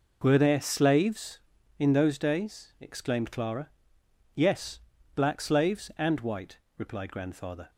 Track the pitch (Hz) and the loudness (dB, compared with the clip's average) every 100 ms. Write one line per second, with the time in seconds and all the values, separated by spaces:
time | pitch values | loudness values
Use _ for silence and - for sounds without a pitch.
0 | _ _ 131 139 147 143 - - 143 143 | _ _ 4 6 6 2 -2 2 6 6
1 | 208 214 - - _ _ _ _ 143 139 | 2 -4 -14 -18 _ _ _ _ 2 4
2 | 156 139 151 160 208 - - _ - - | 4 2 -2 -2 -4 -12 -20 _ -16 -10
3 | - 120 117 - 113 113 151 _ _ _ | -4 -2 -2 -4 -6 -6 -10 _ _ _
4 | _ _ _ - 175 - - - - _ | _ _ _ 0 0 0 -8 -16 -20 _
5 | _ - 143 - - 151 165 208 - - | _ -2 -2 -2 0 2 2 -2 -10 -4
6 | 160 147 117 104 95 - _ - 107 101 | -2 0 -2 -6 -10 -18 _ -12 -10 -8
7 | 95 101 92 90 92 87 87 | -8 -8 -8 -8 -10 -10 -14